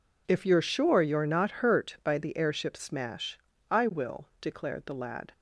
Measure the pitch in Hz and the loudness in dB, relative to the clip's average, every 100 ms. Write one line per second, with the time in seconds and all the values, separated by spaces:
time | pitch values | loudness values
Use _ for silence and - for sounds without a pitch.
0 | _ _ - 180 190 175 - - 320 233 | _ _ 0 0 4 4 4 2 4 4
1 | 151 151 151 165 208 - 240 175 - - | 4 2 2 0 0 0 2 2 0 -6
2 | - 147 151 - 156 151 151 - - 147 | -2 -2 -4 -2 -2 -2 -6 -8 -8 -6
3 | 123 90 - - _ _ _ 208 240 160 | -6 -8 -10 -10 _ _ _ 0 2 -2
4 | 120 - 151 _ 165 - 151 - - 135 | -4 -6 -14 _ -8 -6 -6 -6 -8 -8
5 | 123 113 - _ | -6 -8 -12 _